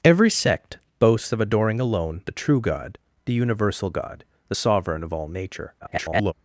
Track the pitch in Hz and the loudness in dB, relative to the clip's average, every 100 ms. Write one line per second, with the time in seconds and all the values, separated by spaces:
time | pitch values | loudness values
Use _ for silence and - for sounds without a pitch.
0 | 165 170 220 - - 82 _ - _ _ | 6 6 4 4 0 -2 _ -20 _ _
1 | 113 113 - 110 104 110 110 110 123 101 | 4 4 0 -2 0 0 0 0 -2 -2
2 | 80 85 - - - 139 104 71 67 - | -4 -6 -10 -6 0 0 0 -4 -8 -18
3 | _ _ - 120 120 107 104 - 98 - | _ _ -4 -2 0 0 0 0 -4 -4
4 | - - - _ _ 101 117 101 87 80 | -8 -14 -20 _ _ -2 2 0 0 -6
5 | 80 80 78 90 92 - - _ - - | -6 -8 -8 -8 -10 -12 -14 _ -10 -8
6 | 82 - 98 - | -4 -2 -2 -2